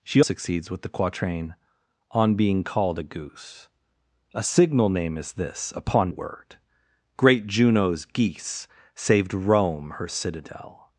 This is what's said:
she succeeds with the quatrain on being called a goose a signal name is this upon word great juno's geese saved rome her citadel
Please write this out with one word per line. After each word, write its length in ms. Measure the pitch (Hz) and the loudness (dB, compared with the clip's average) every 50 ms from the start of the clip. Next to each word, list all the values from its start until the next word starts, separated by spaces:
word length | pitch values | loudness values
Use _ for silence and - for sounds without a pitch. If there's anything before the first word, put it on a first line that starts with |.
| _ | _
she 180 | - - 127 | 2 4 4
succeeds 520 | 147 - 92 - - - 87 85 82 - | 4 4 0 -6 -4 -4 -4 -4 -4 -6
with 100 | 92 90 | -12 -10
the 80 | - - | -10 -10
quatrain 640 | - - - - - - 110 90 87 82 82 82 - _ _ _ _ _ _ _ _ _ _ _ | -4 -2 -2 -2 -2 -4 -6 -4 -4 -6 -8 -10 -12 _ _ _ _ _ _ _ _ _ _ _
on 220 | - 113 110 110 107 | 0 2 2 2 2
being 300 | 101 107 101 98 95 90 | 2 2 2 2 0 -2
called 360 | - - 110 101 92 82 85 | -2 -2 -2 -2 0 -2 -4
a 40 | 76 | -8
goose 640 | 73 - 85 76 71 _ - - - - - - _ _ _ _ _ _ _ _ _ _ _ _ _ - | -10 -10 -12 -12 -12 _ -20 -20 -20 -20 -20 -20 _ _ _ _ _ _ _ _ _ _ _ _ _ -10
a 100 | 110 110 | -6 -6
signal 460 | - - - 180 160 147 123 110 101 | 2 4 4 4 6 4 2 2 4
name 260 | 95 90 82 82 80 | 2 0 -2 -2 -4
is 180 | 80 73 - - | -6 -10 -10 -8
this 380 | - 87 - - - - - - | -8 -8 -8 -6 -10 -12 -10 -10
upon 360 | - - - - 117 95 | -10 -6 0 2 2 2
word 480 | 90 80 - - - - - - _ - _ _ _ _ _ _ _ _ _ _ _ _ | 2 -4 -8 -10 -12 -14 -16 -20 _ -20 _ _ _ _ _ _ _ _ _ _ _ _
great 300 | - 135 131 131 117 104 | 4 6 6 6 6 0
juno's 600 | 104 101 110 120 120 113 107 98 92 85 80 - | -4 2 4 4 6 6 4 4 2 0 -2 -6
geese 640 | _ _ - 117 95 78 - - - - - - _ _ _ _ _ _ | _ _ 0 0 0 -2 -6 -12 -12 -12 -12 -14 _ _ _ _ _ _
saved 400 | - - - 110 104 101 95 - | -8 2 4 4 4 4 0 -4
rome 560 | 95 95 101 107 104 98 87 78 73 73 73 78 | -4 2 4 4 4 4 0 -2 -6 -10 -12 -10
her 100 | - 87 | -10 -10
citadel 840 | 85 - - - 95 78 80 73 - - - - - - - - _ _ | -10 -10 -8 -8 -8 -8 -8 -14 -14 -16 -16 -16 -18 -20 -20 -20 _ _